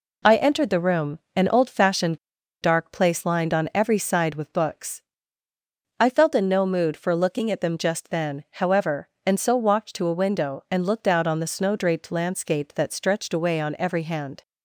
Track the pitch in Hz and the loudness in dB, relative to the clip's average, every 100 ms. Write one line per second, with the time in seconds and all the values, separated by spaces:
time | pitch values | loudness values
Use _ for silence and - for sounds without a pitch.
0 | _ _ 220 220 277 294 254 180 180 175 | _ _ 4 6 4 2 0 0 2 0
1 | 147 156 _ - 185 233 262 - 196 190 | -2 -8 _ 0 2 2 2 2 2 2
2 | 170 160 _ _ _ _ 175 165 - - | -2 -4 _ _ _ _ 0 0 -2 0
3 | 180 165 175 170 165 160 160 196 220 208 | 0 0 -2 -2 0 0 0 -2 0 0
4 | - 180 165 151 147 - 156 - - - | 0 0 0 -4 -6 -2 -2 -4 -14 -14
5 | _ _ _ _ _ _ _ _ _ _ | _ _ _ _ _ _ _ _ _ _
6 | 247 247 311 247 190 190 190 185 165 151 | 2 4 4 4 2 2 2 0 0 -2
7 | - 170 180 - 220 196 175 165 170 165 | -2 0 0 0 -4 -2 -2 -2 -4 -4
8 | _ 170 151 143 - - 180 196 180 143 | _ -4 -4 -6 -12 -4 0 2 0 -4
9 | - _ - 196 - 247 214 208 - - | -8 _ -2 0 0 2 2 0 -2 -4
10 | 170 170 196 196 143 135 _ 185 180 220 | -4 0 -2 -2 -4 -6 _ -2 0 0
11 | 202 170 165 160 165 - 190 214 180 165 | 0 2 2 -2 -4 -2 -2 0 0 -2
12 | - 170 175 185 - 151 147 - 147 - | -4 -4 -4 -6 -4 -4 -2 -4 -4 -2
13 | 190 208 - 170 175 160 151 - 180 175 | -2 -2 -2 -2 0 -2 -4 -4 -4 -4
14 | 160 160 139 147 _ _ | -4 -6 -6 -12 _ _